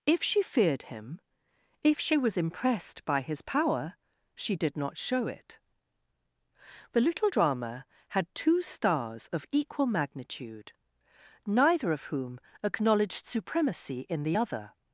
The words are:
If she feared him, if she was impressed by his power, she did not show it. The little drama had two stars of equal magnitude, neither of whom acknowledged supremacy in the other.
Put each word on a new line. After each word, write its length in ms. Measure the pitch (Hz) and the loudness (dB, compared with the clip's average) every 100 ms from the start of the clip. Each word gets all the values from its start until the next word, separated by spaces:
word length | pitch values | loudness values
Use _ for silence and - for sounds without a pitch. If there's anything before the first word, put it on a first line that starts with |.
If 180 | - 339 | 2 2
she 180 | - 415 | 2 0
feared 440 | 381 269 185 135 | 2 2 4 2
him, 360 | - 113 110 165 _ _ _ _ _ _ | -4 -12 -10 -14 _ _ _ _ _ _
if 180 | 302 294 | 2 2
she 180 | - 311 | 0 2
was 200 | 247 180 | 2 0
impressed 680 | 165 - 254 214 - - - | -2 0 0 0 -4 -10 -2
by 160 | 143 | -2
his 200 | 135 151 | -2 -6
power, 540 | - 269 320 135 151 - _ _ _ | -2 0 0 0 -4 -10 _ _ _
she 220 | - - 175 | -8 -4 0
did 200 | 156 151 | -2 -2
not 220 | 139 - | -4 -4
show 300 | - 254 190 | -4 -2 -2
it. 320 | - - - _ _ _ _ _ _ _ _ _ _ - - - | -6 -16 -20 _ _ _ _ _ _ _ _ _ _ -20 -20 -2
The 100 | 240 | 2
little 280 | 269 330 415 | 2 2 0
drama 580 | 240 160 127 117 123 - _ _ | 4 2 2 -4 -8 -14 _ _
had 240 | 196 175 | -2 -2
two 280 | - - 349 | -2 2 2
stars 680 | - - 208 156 113 113 - | 0 0 2 2 -2 -8 -6
of 140 | 160 - | -6 -2
equal 340 | 285 285 - 262 | -2 -2 -2 0
magnitude, 840 | 190 143 135 120 - 120 110 - _ _ _ _ _ - _ - | 2 0 -4 -10 -10 -10 -12 -16 _ _ _ _ _ -20 _ 0
neither 460 | 214 294 349 208 | 4 4 4 0
of 140 | 151 - | -2 -2
whom 340 | 147 123 123 _ - | -4 -4 -10 _ -6
acknowledged 640 | 202 - 214 214 208 - - | -4 0 4 4 2 -2 -4
supremacy 760 | 226 - 330 294 170 - 127 - | -6 -2 -2 0 -2 -8 -8 -4
in 160 | 160 | -4
the 140 | 151 | 0
other. 400 | 185 240 113 104 _ _ | 0 0 -4 -8 _ _